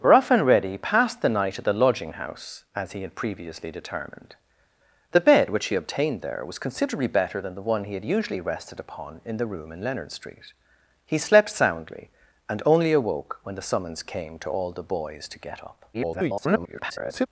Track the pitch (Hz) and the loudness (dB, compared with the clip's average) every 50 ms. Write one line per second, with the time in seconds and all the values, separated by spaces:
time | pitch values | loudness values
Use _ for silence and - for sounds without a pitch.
0 | - 131 196 262 262 - 262 214 151 127 123 104 95 95 95 98 - - 208 220 | 10 10 8 8 8 6 4 6 8 6 6 6 6 0 -6 -6 -4 2 2 2
1 | 247 233 - - - 135 113 104 98 98 95 - 104 107 101 104 123 131 113 - | 2 2 -2 -2 0 0 2 2 0 0 -2 -2 -2 0 2 4 4 4 4 2
2 | 85 78 76 - 73 71 82 - - - - - _ _ _ 104 98 90 - 101 | -6 -10 -8 -8 -8 -8 -10 -12 -14 -14 -16 -16 _ _ _ -8 -8 -6 -8 -8
3 | 95 85 _ - - 113 98 90 87 82 80 - - 85 80 87 - - - 80 | -8 -8 _ -4 -4 -4 -4 -4 -8 -10 -10 -8 -10 -8 -8 -8 -10 -6 -8 -8
4 | 71 - - - - _ - _ _ _ _ _ _ _ _ _ _ _ _ _ | -8 -8 -14 -16 -20 _ -20 _ _ _ _ _ _ _ _ _ _ _ _ _
5 | _ _ - - - 196 294 160 95 85 98 104 - - 104 92 82 - - - | _ _ 2 4 6 8 6 6 6 2 0 -2 0 0 -2 -2 -2 -2 -2 -2
6 | 143 156 127 90 - 69 55 50 62 80 - - - 131 - - 277 277 - 160 | -2 -2 -2 -4 -6 -6 -6 -6 -8 -8 -10 -6 -8 -6 -2 -2 -2 -2 0 -2
7 | 131 113 - 98 92 85 - 101 92 95 90 98 98 113 113 104 101 104 101 92 | -2 2 2 2 0 2 -4 -6 -6 -6 -8 -6 -2 0 0 0 -2 -4 -6 -6
8 | 101 120 180 226 202 - - 92 82 85 80 - - - - - - - - - | -4 -2 -2 -2 -2 -2 -6 -4 -2 -4 -4 -4 -8 -12 -12 -12 -12 -12 -12 -12
9 | 73 73 78 80 _ 113 110 107 120 110 101 82 78 80 82 87 101 127 135 104 | -12 -12 -14 -12 _ -8 -4 -4 -4 -4 -4 -8 -8 -10 -10 -6 -6 -4 -4 -6
10 | 78 - - - - - - - - - _ _ _ _ _ _ _ _ _ _ | -8 -10 -12 -12 -12 -14 -16 -16 -20 -20 _ _ _ _ _ _ _ _ _ _
11 | _ _ 156 156 - - 214 214 208 208 - - 131 101 85 82 80 - - - | _ _ -2 -2 2 8 8 8 8 6 0 2 2 2 2 -2 -8 -10 -14 -16
12 | - _ _ _ _ _ _ _ _ - 104 104 - 147 160 170 165 160 156 147 | -16 _ _ _ _ _ _ _ _ -6 -6 0 4 6 6 6 6 4 4 4
13 | 120 104 80 71 - _ - - _ 98 98 95 - - 127 104 92 82 80 - | 4 2 -4 -4 -6 _ -14 -12 _ -10 -10 -8 -4 -2 -2 -2 -2 -4 -10 -10
14 | - - - 98 82 78 80 80 - - 82 95 92 90 85 90 82 - 98 85 | -12 -8 -8 -8 -8 -8 -12 -10 -6 -4 -4 -4 -4 -4 -6 -10 -6 -4 -4 -4
15 | 78 76 76 73 - - - - - 73 - - - - - _ _ _ - - | -4 -8 -10 -14 -14 -16 -16 -14 -12 -12 -12 -12 -14 -18 -20 _ _ _ -8 -6
16 | - - 82 175 190 139 98 202 - 160 196 - 175 - - - - - - - | -4 -4 -2 -2 -2 -2 -2 -2 0 0 0 0 0 -6 -10 -10 -10 -8 -8 -8
17 | - - - - 254 _ | -8 -8 -4 -4 -4 _